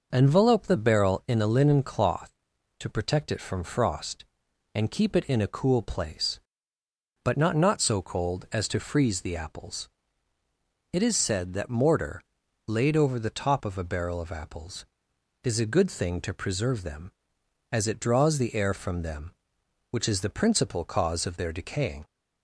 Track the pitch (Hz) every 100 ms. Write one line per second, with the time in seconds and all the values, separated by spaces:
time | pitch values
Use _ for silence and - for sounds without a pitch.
0 | _ 127 139 170 233 233 - 175 113 110
1 | 98 95 - 117 104 120 147 143 131 -
2 | 98 - - _ _ _ _ _ 110 -
3 | - 151 - 95 - 92 85 - 107 76
4 | - - - _ _ _ _ 107 107 -
5 | 208 185 - 123 98 - 135 127 101 -
6 | 80 78 - - _ _ _ _ _ _
7 | _ _ 120 123 151 151 185 - - 104
8 | - 92 87 90 - 113 - 107 - 147
9 | 131 92 92 85 80 - 95 - - _
10 | _ _ _ _ _ _ _ _ _ 180
11 | 233 - - 98 90 92 - 117 143 135
12 | 76 - _ _ _ _ - 110 139 156
13 | 143 123 107 - 139 139 104 95 87 90
14 | 87 87 85 80 85 - 85 - - _
15 | _ _ _ _ 131 110 107 151 196 -
16 | 90 87 - 90 101 92 120 120 87 76
17 | 92 _ _ _ _ _ _ 117 107 107
18 | 120 120 151 147 120 113 98 98 - 87
19 | 80 76 82 _ _ _ _ _ _ 117
20 | - 101 101 - 214 220 117 90 82 -
21 | 82 85 98 87 85 80 - - 120 73
22 | 76 _ _ _